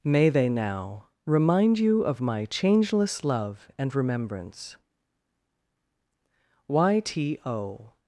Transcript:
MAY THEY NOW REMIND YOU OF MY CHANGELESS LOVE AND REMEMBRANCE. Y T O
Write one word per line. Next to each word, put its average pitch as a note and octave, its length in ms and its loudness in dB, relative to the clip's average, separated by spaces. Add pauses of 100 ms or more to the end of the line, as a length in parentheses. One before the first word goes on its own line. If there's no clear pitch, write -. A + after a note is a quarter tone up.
MAY D3 260 4
THEY C3+ 200 2
NOW G2+ 600 -4 (160)
REMIND F3 520 4
YOU A3 260 2
OF C3 180 -2
MY A2 240 -2
CHANGELESS G3+ 800 0
LOVE G#2+ 420 -4 (100)
AND C3+ 160 -4
REMEMBRANCE. A#2 840 -4 (1900)
Y F#3 320 2
T D3+ 420 -4
O A2 500 -8 (120)